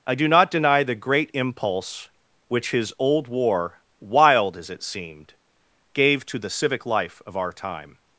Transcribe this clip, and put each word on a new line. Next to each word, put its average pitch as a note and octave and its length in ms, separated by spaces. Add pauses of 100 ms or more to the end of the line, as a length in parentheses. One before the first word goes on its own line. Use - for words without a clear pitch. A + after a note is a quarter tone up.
I C3 100
do D3 120
not E3+ 240
deny C#3+ 320
the B2 120
great C#3 380
impulse A#2 760 (380)
which A#2+ 240
his A#2 280
old C#3 300
war, A2 520 (200)
wild A2 560
as E2+ 120
it F2+ 140
seemed, D#2+ 520 (580)
gave C#3 320
to B2+ 140
the G2+ 100
civic C#3 340
life G#2 420
of F#2+ 100
our F2+ 160
time. D#2 480 (180)